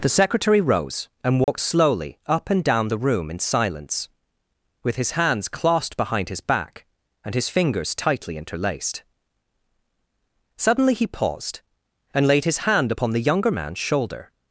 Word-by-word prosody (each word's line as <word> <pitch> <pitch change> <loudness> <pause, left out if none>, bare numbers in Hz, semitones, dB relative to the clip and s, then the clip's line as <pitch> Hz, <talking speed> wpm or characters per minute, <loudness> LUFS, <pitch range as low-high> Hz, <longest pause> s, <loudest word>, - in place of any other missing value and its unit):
The 140 - +2
Secretary 210 +3 +4
rose 70 - -1
and 125 +1 +2
walked 135 +2 +1
slowly 140 - +2
up 160 +2 -1
and 190 -2 +2
down 115 -7 +2
the 110 0 -1
room 115 - -1
in 85 - -8
silence, 90 - -1 0.7
with 120 -2 -2
his 125 -2 -1
hands 160 -11 +1
clasped 165 -1 0
behind - - -2
his - - -6
back - - -3 0.4
and - - -7
his 125 -1 0
fingers 170 -8 0
tightly 85 - -2
interlaced. 85 +1 -4 1.5
Suddenly 255 +3 +4
he 230 0 -1
paused - - -4 0.5
and 140 0 +4
laid 140 0 +5
his 165 -2 +2
hand 200 - +2
upon 115 0 -1
the 115 - +1
younger 190 - +2
man's - - -5
shoulder. - - -2
135 Hz, 155 wpm, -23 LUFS, 110-170 Hz, 1.5 s, laid